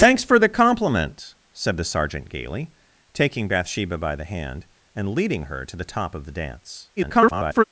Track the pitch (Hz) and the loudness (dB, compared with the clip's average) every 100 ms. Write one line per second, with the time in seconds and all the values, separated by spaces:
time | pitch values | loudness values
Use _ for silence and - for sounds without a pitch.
0 | 233 262 - 240 220 233 233 247 175 104 | 6 6 4 4 6 4 4 4 2 2
1 | 76 - - _ _ - - 85 82 80 | 0 -6 -20 _ _ -4 -2 -2 -2 0
2 | 76 76 73 69 60 98 160 _ _ _ | -2 -4 -8 -10 -8 -8 -10 _ _ _
3 | _ - 143 123 101 92 87 - 92 85 | _ 0 0 0 0 0 0 -4 -4 -2
4 | 80 73 76 95 71 69 - _ _ - | -4 -4 -6 -6 -6 -8 -14 _ _ -6
5 | 98 123 208 110 69 69 65 85 87 113 | -2 -2 -2 -2 -6 -10 -10 -10 -8 -6
6 | 90 80 73 73 73 57 - - - - | -6 -8 -10 -8 -8 -10 -18 -20 -12 -6
7 | 180 240 220 - 175 - 220 | 0 4 4 4 -2 0 2